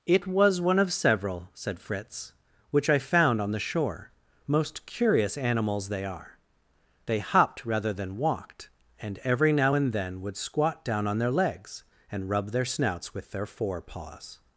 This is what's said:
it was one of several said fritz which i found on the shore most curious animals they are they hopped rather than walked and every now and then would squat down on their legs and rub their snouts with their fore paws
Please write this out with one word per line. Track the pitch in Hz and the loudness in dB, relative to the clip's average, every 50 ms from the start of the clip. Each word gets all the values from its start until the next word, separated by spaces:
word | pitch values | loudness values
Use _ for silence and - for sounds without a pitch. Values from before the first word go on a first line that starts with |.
| _ | _
it | - 175 190 185 | 4 2 2 2
was | 190 185 190 202 202 185 180 | 0 4 4 6 6 4 4
one | 175 180 185 190 | 2 4 4 4
of | 196 180 | 2 2
several | - - - 139 113 98 98 98 92 87 87 - _ | 0 2 4 4 4 4 0 -4 -4 -6 -10 -14 _
said | - - 107 92 90 | -8 -8 -8 -8 -8
fritz | - - 107 98 110 _ - - - - _ _ _ _ _ _ _ _ | -6 -6 -6 -6 -6 _ -14 -14 -14 -16 _ _ _ _ _ _ _ _
which | - 147 143 - | 0 0 2 4
i | 147 139 | 0 0
found | 127 - - 170 165 135 117 107 | 0 2 2 4 4 4 2 0
on | 104 101 | 0 -2
the | 107 104 | -2 -4
shore | - - - 170 151 107 82 - - - _ _ _ _ _ _ _ | -4 -4 -2 -2 -2 -2 -4 -8 -12 -20 _ _ _ _ _ _ _
most | - 143 156 151 - - - _ | 0 0 0 0 -2 -6 -14 _
curious | - - - 240 226 180 120 104 98 - | -14 -4 0 2 4 4 4 2 0 -2
animals | 147 131 120 120 117 110 107 104 104 95 98 | -2 -2 0 0 2 0 0 -2 -2 -4 -4
they | 104 95 98 | -4 -4 -4
are | 98 92 - - - - _ _ _ _ _ _ _ _ _ _ _ _ _ _ | -6 -8 -10 -14 -18 -20 _ _ _ _ _ _ _ _ _ _ _ _ _ _
they | - 113 104 | -2 -2 -2
hopped | 98 - - 190 156 - - - - | -2 2 4 4 4 4 0 -10 -4
rather | 117 110 107 101 110 | -2 -2 0 0 -2
than | 101 92 98 95 95 | -2 -2 -4 -6 -4
walked | 107 139 160 127 - - - - - - - _ _ _ _ _ _ | -2 0 0 0 -2 -6 -16 -18 -20 -20 -20 _ _ _ _ _ _
and | - 104 98 - | -10 -8 -8 -4
every | - 131 123 123 151 156 | -2 -2 2 4 4 4
now | 151 147 135 135 139 | 6 4 4 4 4
and | 147 143 131 110 | 2 2 2 0
then | 104 92 90 92 92 | -2 -2 -4 -6 -6
would | 92 101 98 | -8 -8 -8
squat | - - - - 151 147 160 - - _ | -8 -10 -4 0 0 0 0 0 -4 _
down | 127 110 104 104 | -2 0 0 0
on | 104 104 | 0 0
their | 110 120 123 | 0 0 2
legs | 127 170 190 151 90 98 98 - - - _ _ _ _ _ _ | 2 2 0 0 -2 -6 -14 -16 -16 -18 _ _ _ _ _ _
and | 104 101 95 95 | -8 -6 -4 0
rub | 101 104 101 104 | -2 -2 -2 0
their | 104 127 127 | -2 -2 -2
snouts | 123 - - 139 107 87 85 - - _ | -2 -2 -2 0 -2 -2 -4 -10 -10 _
with | 101 - _ | -12 -10 _
their | - 98 104 | -6 -6 -6
fore | - - - 113 98 90 85 | -6 -4 -4 -4 -4 -4 -6
paws | - - - 92 78 73 - - - - - _ _ _ _ | -8 -10 -12 -12 -12 -12 -14 -16 -18 -18 -20 _ _ _ _